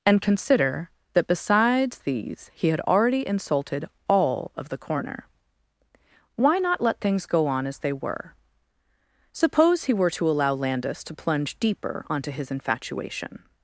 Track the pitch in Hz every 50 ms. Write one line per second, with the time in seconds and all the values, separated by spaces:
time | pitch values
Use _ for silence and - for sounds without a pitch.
0 | _ 202 202 202 - 208 202 202 - - 277 - 135 131 139 147 170 - _ _
1 | _ _ _ 175 160 - 180 - - - 208 214 226 240 247 262 269 254 - -
2 | _ 143 131 113 - - - - - - _ - - 160 160 151 - - 175 202
3 | 226 247 254 269 - - 202 196 - - 156 139 143 - 139 143 - - _ _
4 | _ - 196 196 170 131 123 - - - _ - 139 - 139 - - - 156 139
5 | - - - - - _ _ _ _ _ _ _ _ _ _ _ _ _ _ _
6 | _ _ _ _ _ _ _ - 240 285 330 381 370 349 359 - - 226 - _
7 | - 202 196 190 - - - 165 156 143 135 131 131 135 139 - - 143 143 135
8 | - - - - - 170 - _ _ _ _ _ _ _ _ _ _ _ _ _
9 | _ _ _ _ _ _ _ - - 302 - - 320 339 359 339 - - 240 196
10 | 185 175 - - 170 160 151 147 143 139 139 135 135 131 131 127 123 127 120 -
11 | - - 156 - - 170 156 147 147 143 - _ - 220 202 _ - - - -
12 | - - 156 143 135 147 131 139 139 - 135 135 _ - 113 - - - - 127
13 | - - - - - - - - _ _ _ _